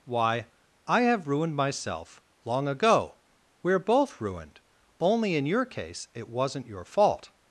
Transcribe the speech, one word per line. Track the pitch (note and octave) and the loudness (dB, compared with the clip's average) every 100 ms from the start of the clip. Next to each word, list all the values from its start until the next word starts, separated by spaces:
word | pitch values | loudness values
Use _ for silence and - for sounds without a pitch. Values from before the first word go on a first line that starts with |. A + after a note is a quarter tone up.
Why, | - A#2+ A2+ A#2 A2+ _ _ _ - | -4 0 0 0 -6 _ _ _ 0
I | F#3+ | 2
have | B3 A#3 D3 | 4 0 0
ruined | C#3+ E3 | -2 0
myself | C#3+ C#3 C#3 - E2 E2 - _ _ | 0 -2 -2 -6 -8 -10 -20 _ _
long | A#2 B2+ C#3+ | -4 -2 -2
ago. | C#3 A3+ F3+ E2+ - _ _ _ _ | 2 4 4 2 -12 _ _ _ _
We're | F3 F#3 | 0 0
both | F3+ B3 C#4+ - | 4 2 2 -2
ruined | G#2 F2 D#2 - _ _ _ _ | -8 -8 -14 -20 _ _ _ _
only | E3+ A3+ G#3+ | 2 2 2
in | D#3+ | 0
your | C#3 A3 | 0 0
case | B3+ - E2 F#2 - | -2 -6 -10 -12 -14
it | A#2 A2+ | -14 -8
wasn't | A#2+ C3+ C3+ A#2+ | -4 -2 -4 -10
your | G2 | -12
fault. | F2 - G3+ F#2+ - _ _ | -4 2 2 2 -8 _ _